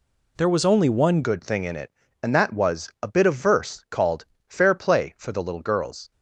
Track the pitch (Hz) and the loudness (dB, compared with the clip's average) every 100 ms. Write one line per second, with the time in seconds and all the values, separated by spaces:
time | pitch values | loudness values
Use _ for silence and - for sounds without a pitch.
0 | _ _ _ - 175 170 180 214 147 110 | _ _ _ -2 0 2 2 4 4 4
1 | 160 175 127 98 - 104 90 82 67 _ | 2 2 0 -4 -2 -4 -4 -8 -12 _
2 | _ _ 120 147 208 104 95 85 - _ | _ _ 0 2 0 0 0 0 -10 _
3 | 110 175 190 135 190 208 - - _ - | -2 2 2 2 0 0 -2 -16 _ -2
4 | 90 82 - _ _ - 185 185 - 151 | -2 -2 -10 _ _ 0 2 2 0 0
5 | 71 _ - 98 90 85 82 104 73 - | 0 _ -8 -6 -6 -8 -4 -2 -4 -12
6 | - _ | -20 _